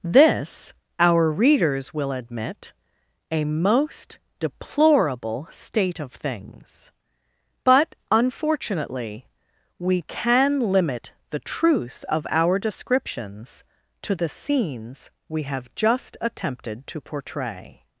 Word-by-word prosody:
This, 265 Hz, -, +5 dB, 0.3 s
our 170 Hz, -2 st, +5 dB
readers 160 Hz, -, +3 dB
will 145 Hz, -3 st, -2 dB
admit, 120 Hz, -4 st, -7 dB, 0.6 s
a 155 Hz, -1 st, 0 dB
most 200 Hz, -, +1 dB, 0.2 s
deplorable 150 Hz, -, +2 dB
state 185 Hz, -6 st, -1 dB
of 145 Hz, -5 st, -7 dB
things; 125 Hz, -10 st, -9 dB, 0.7 s
but, 265 Hz, +5 st, +6 dB
unfortunately, 205 Hz, -, 0 dB, 0.5 s
we 180 Hz, 0 st, +1 dB
can 265 Hz, -, +3 dB
limit 190 Hz, -, 0 dB, 0.2 s
the 150 Hz, -, -4 dB
truth 285 Hz, -, 0 dB
of 155 Hz, 0 st, 0 dB
our 170 Hz, +4 st, +3 dB
descriptions 185 Hz, -, -3 dB, 0.4 s
to 200 Hz, -, -1 dB
the 170 Hz, -2 st, -2 dB
scenes 145 Hz, -, -3 dB, 0.2 s
we 155 Hz, -1 st, -3 dB
have 130 Hz, -3 st, -6 dB
just 230 Hz, +4 st, +1 dB
attempted 125 Hz, -, -5 dB
to 155 Hz, -, -5 dB
portray. 145 Hz, -1 st, -8 dB
165 Hz, 100 wpm, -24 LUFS, -, 0.7 s, but